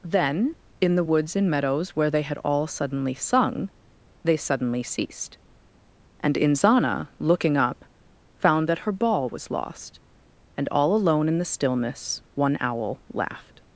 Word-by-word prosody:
Then 185 - +1 0.2
in 180 -2 +3
the 175 - +3
woods 160 0 +1
and 195 -3 +2
meadows 145 +4 0
where 155 -3 +1
they 150 0 +1
had 145 -1 -5
all 145 +1 0
suddenly 135 -3 -3
sung, 250 - +1 0.5
they 165 -1 +3
suddenly 125 -4 -1
ceased. - - -6 0.8
And 145 -1 +1
Inzana, 200 - +3
looking 165 -2 +2
up, 120 -3 +1 0.5
found 160 0 +3
that 165 0 +2
her 210 - -3
ball 200 - +1
was - - -11
lost, - - -7 0.6
and 140 - -2
all 145 +7 +3
alone 160 -7 +3
in 165 +1 +1
the 175 - -1
stillness 125 -7 -2
one 140 0 +1
owl 115 -3 -3
laughed. - - -7
155 Hz, 150 wpm, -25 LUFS, 140-175 Hz, 0.8 s, in